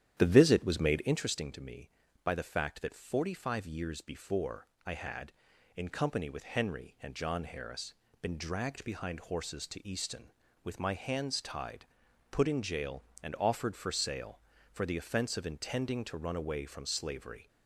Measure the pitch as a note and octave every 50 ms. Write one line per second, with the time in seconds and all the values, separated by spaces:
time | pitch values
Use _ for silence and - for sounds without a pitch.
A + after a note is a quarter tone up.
0 | _ _ _ - F#2 F2 F2+ B2+ E3 D#3+ A#2+ E2+ - F#2 E2+ D#2+ E2 D2+ D#2 D#2+
1 | - - D3+ - - A#2 - - D#2 C#2+ - - C2+ C2 - - - _ _ _
2 | _ _ _ _ _ F2+ F2+ E2 D#2+ - - E2+ D2+ D2 - - - - - -
3 | - - - C3 D#3+ G3 F#3 - - C3 A#2+ A2 G2 E2 D#2+ D#2+ E2+ E2 D#2 -
4 | - - C#2 - - - G2 F#2+ E2 C2 A1 G#1 - _ _ _ _ F2+ E2 -
5 | - B1+ A#1+ B1 C2+ C#2+ _ _ _ _ _ _ _ _ _ - F2+ F2 - -
6 | D3 D3 - A2 E2 C#2+ C#2 - - - - B2 A#2 G#2 D#2+ B1 A#1+ - _ _
7 | - C#2+ B1+ - E2 D#2 E2+ E2+ E2 E2 - C2 B1 A#1+ B1 - - - - _
8 | _ _ - _ - F2+ F2 D2+ D#2+ D#2+ F2 G2 A#2 C#3 C3+ - - A2+ G2+ -
9 | - F2+ E2+ E2 - - F#2 E2 - - - D2 - - - - - G2+ F#2 -
10 | - - - - - - _ _ _ _ _ _ _ F2 - - F#2 F#2+ G2 F#2
11 | - - C3 C3+ C#3+ C3+ B2+ - - - - - - A2+ A2 A2 - _ _ _
12 | _ _ _ _ _ _ - - C#3 D#3 D3 C3+ G#2 F#2 E2+ D2+ D2 C#2 C2+ C2
13 | - - - - - D#2+ D2+ - G2 A2 A#2 - - A#2 F#2+ - - F#2 - -
14 | - - C#2+ C2 A#1+ A2 - - _ _ _ - - _ _ - G2+ E2+ F2 E2
15 | - - - A2+ A#2+ B2 - - E2 E2+ D#2 D2 - - - B2+ C3 B2 B2+ B2
16 | A2+ - - E2 D#2 E2+ F2 E2+ D#2 D#2 D2+ D2 C#2+ C#2 - D2+ C#2 - - -
17 | - D2+ C#2 C2 - B1 A1+ - - _ _ _ _